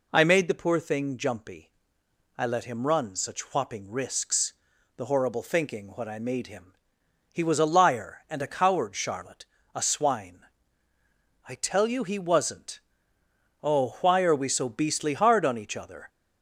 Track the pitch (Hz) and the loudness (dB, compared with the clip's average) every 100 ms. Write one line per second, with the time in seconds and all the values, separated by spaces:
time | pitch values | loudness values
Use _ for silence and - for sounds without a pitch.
0 | _ 160 160 190 170 - 170 165 - 143 | _ 4 6 4 2 -2 0 0 0 -4
1 | 143 123 135 113 - 82 _ _ _ _ | -4 -4 -4 -4 -10 -18 _ _ _ _
2 | _ _ _ - 123 120 - 117 135 160 | _ _ _ -6 -2 -2 -4 -4 0 0
3 | 113 92 - - - 143 127 113 98 120 | -2 -8 -8 -10 -4 -4 -4 -8 -8 -8
4 | 127 - - - - _ _ _ _ - | -4 -6 -2 -2 -2 _ _ _ _ -12
5 | 120 139 127 113 - 170 151 107 101 98 | -2 0 0 -2 0 -2 0 -8 -12 -10
6 | 107 110 120 127 101 101 90 _ _ _ | -8 -6 -4 -4 -6 -16 -20 _ _ _
7 | _ _ _ - 165 147 156 175 175 123 | _ _ _ -4 0 2 6 6 6 4
8 | 90 - _ 151 139 - 185 180 107 - | -8 -16 _ -8 -8 2 2 2 -2 -4
9 | - 92 90 - - _ _ 120 - - | -6 -6 -10 -20 -20 _ _ -4 -2 2
10 | 143 120 92 90 _ _ _ _ _ _ | 0 0 -6 -20 _ _ _ _ _ _
11 | _ _ _ _ - 131 - 185 226 254 | _ _ _ _ -16 -8 -2 2 2 0
12 | 180 202 175 165 - 90 - - _ _ | -4 -4 2 2 2 -8 -16 -18 _ _
13 | _ _ _ _ _ _ 147 147 127 - | _ _ _ _ _ _ 0 2 2 2
14 | 180 185 180 143 135 - 131 113 151 - | 4 4 4 2 0 -2 -4 -2 -2 -2
15 | 156 139 214 226 151 117 101 113 85 80 | -2 2 4 6 2 -2 -8 -10 -10 -16
16 | - _ _ _ | -18 _ _ _